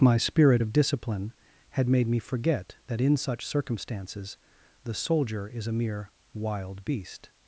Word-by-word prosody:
My 120 Hz, -2 st, +8 dB
spirit 130 Hz, -1 st, +6 dB
of 110 Hz, -2 st, -1 dB
discipline 110 Hz, -6 st, +1 dB, 0.4 s
had 130 Hz, -2 st, +1 dB
made 125 Hz, -2 st, +4 dB
me 120 Hz, 0 st, +2 dB
forget 120 Hz, -, -2 dB
that 120 Hz, -1 st, -3 dB
in 145 Hz, +3 st, +5 dB
such 125 Hz, -3 st, -3 dB
circumstances 100 Hz, -7 st, -4 dB, 0.5 s
the 115 Hz, -, -4 dB
soldier 110 Hz, -6 st, 0 dB
is 110 Hz, +1 st, -7 dB
a 115 Hz, -, -2 dB
mere 105 Hz, -3 st, -3 dB, 0.2 s
wild 100 Hz, -3 st, -5 dB
beast. 115 Hz, -, -6 dB
115 Hz, 150 wpm, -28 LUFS, 105-130 Hz, 0.5 s, My